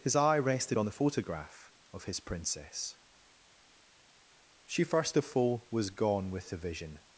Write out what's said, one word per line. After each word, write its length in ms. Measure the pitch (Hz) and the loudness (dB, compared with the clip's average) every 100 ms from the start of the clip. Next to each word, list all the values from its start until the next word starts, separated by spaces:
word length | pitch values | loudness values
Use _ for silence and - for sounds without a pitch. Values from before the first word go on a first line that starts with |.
His 140 | 135 | 2
eye 240 | 143 147 151 | 4 4 4
rested 400 | 131 131 - 113 | 4 0 2 0
on 100 | |
the 80 | 104 | 0
photograph 800 | - 147 - 95 80 73 - - - - | 2 0 0 -4 -6 -8 -16 -20 -20 -18
of 140 | 95 - | -12 -8
his 140 | 90 | -8
Princess. 760 | - 87 85 76 71 - - - - _ - _ _ _ _ - _ _ _ _ - - _ - - | -6 -6 -4 -8 -10 -10 -12 -12 -20 _ -20 _ _ _ _ -20 _ _ _ _ -20 -20 _ -20 -6
She, 160 | - | -2
first 340 | 170 160 151 151 | 2 2 4 0
of 200 | - 131 | 2 2
all, 320 | 123 120 - | 2 0 -2
was 220 | 113 98 | -2 -2
gone 400 | 95 107 101 95 | 0 2 2 0
with 180 | 92 - | -6 -6
the 80 | 90 | -6
Vision. 400 | 87 82 80 76 - | -6 -6 -10 -14 -20